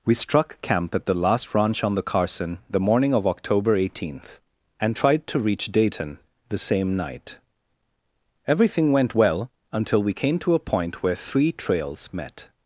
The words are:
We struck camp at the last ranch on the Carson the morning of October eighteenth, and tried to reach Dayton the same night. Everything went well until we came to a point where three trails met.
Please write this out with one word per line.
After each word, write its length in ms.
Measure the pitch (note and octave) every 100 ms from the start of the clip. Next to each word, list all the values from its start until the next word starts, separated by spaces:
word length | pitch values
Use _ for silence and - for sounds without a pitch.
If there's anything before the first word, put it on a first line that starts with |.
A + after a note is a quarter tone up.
We 120 | -
struck 440 | A#2+ - D3 D#3 -
camp 320 | - F#2 F2
at 100 | F#2+
the 80 | -
last 400 | F2+ F2+ A#2+ -
ranch 300 | G#2+ G#2+ A2
on 100 | G#2+
the 80 | G2
Carson 560 | - F#2+ F2+ - E2+ F2 _
the 120 | G2
morning 340 | F#2+ A#2 C#3
of 140 | B2+ G2
October 480 | - - G2+ G#2
eighteenth, 640 | G2+ F#2+ - E2 C#2 - - _ _ _ _
and 180 | A2
tried 320 | A2+ C#3 D#3 -
to 140 | D3
reach 320 | G#2+ G2+ -
Dayton 460 | G#2+ A2 - D2+ D2 _ _ _
the 120 | G2
same 360 | - G2 F#2+
night. 440 | F#2+ D#2 B1+ - - _ _ _ _ _ _ _ _ _ _ -
Everything 460 | D#3+ A3+ - D#3
went 240 | C#3 B2
well 340 | A2 G#2 E2+ A#2+ _ _
until 300 | A2 A2 G#2+
we 100 | G#2
came 260 | G2+ C#3 E3+
to 120 | -
a 60 | E3
point 420 | - G2 F2 -
where 140 | F2+
three 360 | F2 - C3+ D#3
trails 600 | - - F2 C#2+ C#2+ -
met. 380 | F2+ C#2 - - _